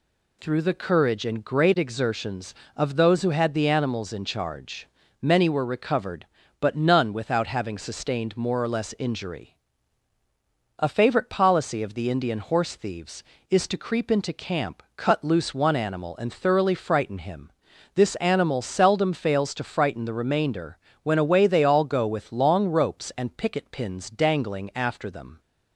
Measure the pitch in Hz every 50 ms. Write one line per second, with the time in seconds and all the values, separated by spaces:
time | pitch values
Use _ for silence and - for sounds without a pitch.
0 | _ _ _ _ _ _ _ _ - 160 156 160 156 185 175 _ - - 185 165
1 | 147 123 113 104 - 117 110 110 107 - 127 135 156 185 190 180 160 127 113 123
2 | 131 113 110 - - 110 98 90 - - - - - - _ - 151 143 139 143
3 | 165 170 185 175 190 185 147 156 165 160 139 156 151 147 151 156 147 135 123 117
4 | 107 95 113 98 98 - - 113 90 82 76 71 65 - - - - _ _ _
5 | _ _ _ _ - 143 170 185 180 165 147 139 131 120 127 - - - 156 127
6 | 98 98 85 80 - _ _ _ _ _ _ _ - 143 - 147 156 165 175 165
7 | 131 107 101 110 110 - 131 117 113 - - 127 110 113 107 98 - - 113 -
8 | - - 127 117 113 110 101 120 117 120 123 123 120 117 117 113 107 - - _
9 | 131 123 113 104 101 90 85 62 60 _ _ _ _ _ _ _ _ _ _ _
10 | _ _ _ _ _ _ _ _ _ _ _ _ _ _ _ - 156 147 - -
11 | 208 254 240 - - _ - - 196 190 185 160 139 - - 110 110 101 104 120
12 | 117 120 127 131 123 120 113 107 98 - 160 170 170 - - _ - 104 87 85
13 | 80 - - - - _ _ _ _ _ 190 185 - - - - - - 233 233
14 | 233 - 226 208 - - 151 - - - 185 156 117 85 78 - _ _ _ -
15 | - - 165 - - 151 165 170 - - - 131 143 160 156 131 110 101 95 90
16 | 90 85 85 - 117 120 - - - 185 185 190 190 190 185 - - - 170 147
17 | 135 - 101 92 80 101 85 73 73 - _ _ _ _ _ - - _ _ 180
18 | 202 - - - 175 175 185 185 180 160 139 127 120 - - - 185 190 208 185
19 | 196 185 175 - - 160 147 139 143 139 - - 143 - - - 147 143 - 117
20 | 117 117 110 117 120 127 147 151 156 143 107 95 82 76 - _ _ _ _ _
21 | _ 151 156 156 151 147 180 185 202 196 185 165 147 143 143 151 156 131 143 131
22 | 113 107 110 104 - - 113 120 131 147 170 196 208 185 156 160 139 98 - _
23 | - - - - 127 117 _ - - 220 - 143 _ _ - - 123 98 92 92
24 | - - 113 - 156 156 156 147 120 107 98 98 98 101 _ 123 127 123 - -
25 | - 101 90 80 65 64 78 - _ _ _ _ _ _ _